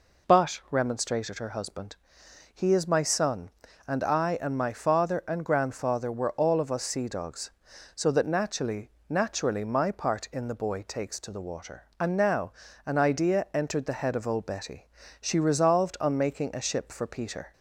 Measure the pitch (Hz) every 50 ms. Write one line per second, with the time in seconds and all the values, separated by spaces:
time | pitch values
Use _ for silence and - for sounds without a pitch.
0 | _ _ _ _ _ - 180 185 175 151 - - - - 139 135 123 123 120 110
1 | - - 120 117 110 - 98 - 117 107 104 113 101 - _ 92 98 101 - _
2 | _ _ _ - - - - - - _ _ - 190 185 190 185 170 170 170 160
3 | 151 - - - 165 143 120 95 87 92 _ _ - - - _ - - 139 131
4 | - - 147 156 165 175 175 - - 143 135 131 127 120 117 - - 156 156 165
5 | 170 170 180 175 - - 165 170 160 - 151 139 135 131 123 - - 127 123 120
6 | 120 120 117 117 127 120 - - 151 165 165 160 151 135 127 123 - - - 135
7 | 123 117 - 95 85 82 - - - - _ _ _ - - - - - _ -
8 | - 156 139 143 - 156 165 180 214 208 - - 143 117 107 104 104 - _ _
9 | _ _ 147 180 220 220 - - - 127 107 104 107 110 117 131 151 190 202 -
10 | - 131 110 107 - - - 131 120 120 117 107 110 107 98 95 101 - - 120
11 | 104 - - - - - 101 101 90 87 85 82 - - - - - _ _ _
12 | 170 175 180 190 202 208 175 117 87 95 _ - - - - - _ 147 143 147
13 | 143 147 139 143 165 175 185 196 - - - 151 151 147 - 151 131 - 127 -
14 | - 131 123 120 110 120 113 113 101 - 101 98 - - 65 - _ _ _ -
15 | - - - _ - - - 165 156 156 151 139 165 165 170 180 185 - - -
16 | 156 147 139 135 139 143 143 - 147 135 - 131 - - - 131 - - - -
17 | 120 - - - 117 104 - - - - _ _